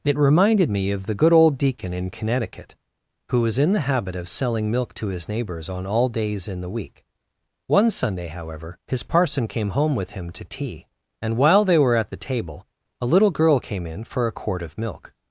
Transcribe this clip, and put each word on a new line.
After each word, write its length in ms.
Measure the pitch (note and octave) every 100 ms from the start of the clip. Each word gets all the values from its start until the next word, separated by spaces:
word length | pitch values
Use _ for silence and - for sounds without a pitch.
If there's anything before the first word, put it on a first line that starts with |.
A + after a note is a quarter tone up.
It 140 | D3 D3
reminded 540 | C#3+ D#3 G#3 G#3+ D3+
me 240 | G2+ F#2+
of 140 | G2+ G2
the 80 |
good 180 | G#2 E3
old 240 | E3 D#3+ C3+
deacon 360 | C#3 - F#2
in 160 | F2+ F#2
Connecticut 680 | - A2 B2 A2+ - - - _ _ _ _ _
who 100 | B2
was 180 | A#2 A2
in 140 | D#3
the 120 | G3+
habit 300 | C3 C3+ F#2+
of 120 | F2+ F2
selling 440 | - B2+ A2+ G#2+
milk 240 | A#2+ B2
to 140 | - G#2
his 200 | F2+ -
neighbors 400 | G#2+ G#2 E2 D#2+
on 160 | F#2
all 240 | F#2+ A2 B2+
days 400 | A2+ G#2+ G#2 G2+
in 140 | F#2
the 60 | F2+
week. 360 | A2 E2 _ _ _ _ _ _ _ -
One 240 | E3 A#3
Sunday, 380 | - A#2 F2+ E2+
however, 500 | E2+ D#2+ D#2 E2 - _
his 160 | B2+
parson 440 | - E3 F3+ - A#2
came 240 | A#2+ G2+
home 240 | F#2 D#3
with 180 | B2+ -
him 180 | G2 F2
to 140 | -
tea, 420 | - - C#3 D#2+ _ _ _ _
and 160 | A2+ A2+
while 260 | D3 G3
they 140 | F#3+ E3
were 180 | C3
at 140 | A#2 A2
the 160 | F#2+
table 400 | - B2+ E2+ D2 _ _ _ _
a 60 | B2
little 240 | F3 G#3
girl 280 | D3+ D#3+ C3+
came 300 | - G2 E2+
in 180 | E2+
for 220 | A2+ - A#2
a 60 |
quart 300 | - - F#2
of 160 | E2 -
milk. 360 | A2 D2+ - _ _